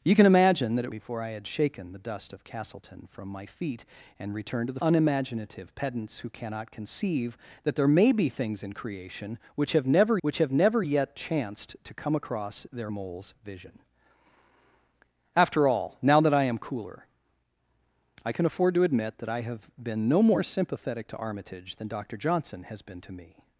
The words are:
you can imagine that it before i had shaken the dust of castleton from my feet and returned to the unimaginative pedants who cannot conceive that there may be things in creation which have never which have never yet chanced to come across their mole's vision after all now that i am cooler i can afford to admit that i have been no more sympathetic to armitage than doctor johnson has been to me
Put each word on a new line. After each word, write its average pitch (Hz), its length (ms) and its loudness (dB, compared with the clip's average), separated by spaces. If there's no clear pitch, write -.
you 185 120 4
can 202 100 10
imagine 185 500 6
that 123 100 -2
it - 80 -10
before 113 320 -8
i 113 100 -8
had 107 160 -12
shaken 95 460 -4
the 98 60 -14
dust 101 340 -10
of 92 100 -18
castleton - 680 -14
from 98 180 -12
my 98 160 -10
feet 139 400 -8
and 101 160 -8
returned 117 340 -4
to 127 60 -6
the 135 60 -8
unimaginative 139 960 0
pedants 123 460 -6
who 120 100 -10
cannot 110 400 -10
conceive 120 680 -4
that 143 100 0
there 139 140 2
may 185 240 6
be 202 180 2
things 107 320 -4
in 101 100 -10
creation 101 680 -10
which 147 160 0
have 135 160 4
never 208 340 6
which 147 160 -2
have 135 160 2
never 208 280 4
yet 143 340 0
chanced 113 680 -6
to - 100 -16
come 147 200 -2
across 107 580 -6
their 113 200 -8
mole's 98 440 -8
vision 92 340 -14
after 160 320 4
all 98 340 0
now 147 180 8
that 156 140 4
i 139 80 4
am 120 160 0
cooler - 480 -10
i 117 80 -4
can 170 120 0
afford 180 300 2
to 180 80 4
admit 117 360 0
that 113 100 -8
i 117 140 -4
have 113 280 -10
been 110 280 -2
no 165 120 6
more 220 220 6
sympathetic 123 680 -4
to - 80 -10
armitage 95 600 -10
than 110 100 -10
doctor 107 300 -8
johnson 143 480 -4
has - 180 -12
been 90 200 -14
to 95 100 -16
me 87 320 -18